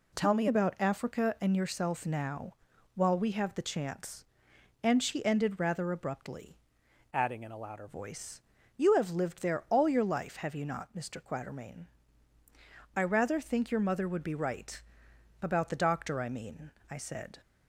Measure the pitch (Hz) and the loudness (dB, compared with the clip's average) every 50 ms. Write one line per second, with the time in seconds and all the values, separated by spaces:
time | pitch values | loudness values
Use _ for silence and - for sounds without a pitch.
0 | _ _ - - - 202 208 220 226 262 226 220 196 185 - - 196 196 202 - | _ _ -6 2 4 4 4 4 4 4 4 4 2 2 0 2 2 2 2 0
1 | - 240 - 240 226 226 208 - 196 190 190 185 185 180 - - 180 170 170 - | -4 -4 -2 0 0 0 0 0 0 2 2 2 0 -2 -2 -2 -2 -2 -2 -2
2 | - 165 156 151 143 135 143 143 - 180 - _ _ _ _ _ _ _ _ 185 | -4 -2 -2 -2 -2 -4 -4 -6 -8 -12 -14 _ _ _ _ _ _ _ _ 2
3 | 185 185 185 180 208 226 190 214 202 190 - - - - - 165 143 139 - - | 4 4 4 4 2 0 0 0 -2 -2 -2 -6 -6 -4 -4 -2 -4 -4 -6 -8
4 | - - - - - _ _ _ _ _ - - _ _ _ _ - 226 240 254 | -12 -14 -14 -16 -18 _ _ _ _ _ -20 -20 _ _ _ _ 2 4 4 4
5 | 247 - - 294 - 208 220 220 220 214 196 185 175 170 170 185 175 175 180 170 | 2 0 -4 0 0 2 2 4 2 0 0 0 0 0 0 0 -2 -2 -4 -4
6 | - 135 139 - _ - - 78 - - - _ _ _ _ _ _ _ _ _ | -4 -6 -6 -6 _ -12 -12 -12 -14 -16 -20 _ _ _ _ _ _ _ _ _
7 | _ _ - 139 123 120 123 110 113 110 113 110 113 104 107 104 104 101 - 90 | _ _ 0 2 2 2 0 -6 -10 -10 -10 -10 -8 -10 -10 -10 -12 -10 -10 -8
8 | 98 104 - - - - - - _ _ _ _ _ _ _ - 285 392 427 349 | -8 -8 -8 -10 -12 -12 -14 -18 _ _ _ _ _ _ _ 4 6 8 8 8
9 | 220 180 170 170 180 175 - - - 175 165 - - - 214 254 302 320 277 247 | 6 4 2 0 0 0 0 -4 -2 -2 -2 -2 0 4 4 6 6 6 4 4
10 | 220 190 160 139 - 123 - - - 151 147 147 143 147 135 - - _ _ 175 | 4 4 0 -2 -2 -6 -10 -6 -6 -6 -4 -4 -4 -4 -6 -6 -8 _ _ -10
11 | 147 - - 127 _ - - 127 131 - 139 135 117 104 - 170 175 - _ _ | -10 -8 -12 -12 _ -6 -6 -6 -6 -8 -10 -12 -12 -14 -14 -16 -18 -18 _ _
12 | _ _ _ _ _ _ _ - _ - _ - - - - - - _ _ 196 | _ _ _ _ _ _ _ -20 _ -20 _ -20 -20 -20 -20 -20 -20 _ _ -2
13 | 185 180 208 214 240 240 311 320 269 - 247 233 240 - 233 226 208 190 185 175 | 0 2 4 2 4 2 0 -2 0 0 0 0 0 0 0 0 2 2 2 0
14 | 190 185 180 175 151 160 151 147 156 135 120 - - - - - - - - - | 0 -2 -2 -4 -2 -4 -4 -2 -2 -4 -4 -6 -10 -14 -14 -14 -16 -20 -20 -20
15 | - - - - _ _ _ _ - 175 185 170 165 - 160 139 180 165 170 - | -20 -20 -20 -20 _ _ _ _ -2 0 2 2 2 0 0 2 4 2 2 2
16 | - - 147 131 123 120 127 120 113 101 - 160 156 147 _ _ - - 143 139 | -2 -4 -2 -2 -2 -2 -4 -6 -8 -10 -12 -14 -16 -18 _ _ -14 -12 -12 -10
17 | - - 139 110 - - - - _ _ _ _ _ | -8 -8 -8 -8 -8 -12 -16 -20 _ _ _ _ _